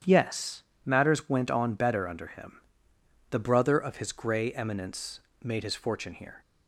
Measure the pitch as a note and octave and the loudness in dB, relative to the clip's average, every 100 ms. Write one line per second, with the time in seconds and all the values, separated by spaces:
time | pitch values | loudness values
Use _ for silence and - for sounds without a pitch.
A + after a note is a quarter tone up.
0 | F#3 F#3 - - - - _ _ - C3 | 8 6 6 -6 -10 -12 _ _ 0 4
1 | C#3+ D3+ - C3+ B2+ B2+ A#2+ G2+ A#2+ G#2+ | 4 2 2 0 2 0 0 0 0 0
2 | F2+ E2+ E2 - F#2 - _ _ _ _ | -4 -8 -12 -14 -16 -20 _ _ _ _
3 | _ _ _ B2 G#2+ B2 B2+ D3 C3+ - | _ _ _ -4 4 4 4 2 0 -8
4 | - - A#2 A2 A#2 C3 A2 G2+ F#2 - | -10 -6 -2 0 -2 -4 -4 -4 -6 -10
5 | - - _ _ A#2 A2+ G#2 - A#2+ G#2+ | -12 -14 _ _ -6 -4 -4 -6 -4 -4
6 | - - - - _ _ | -6 -12 -16 -18 _ _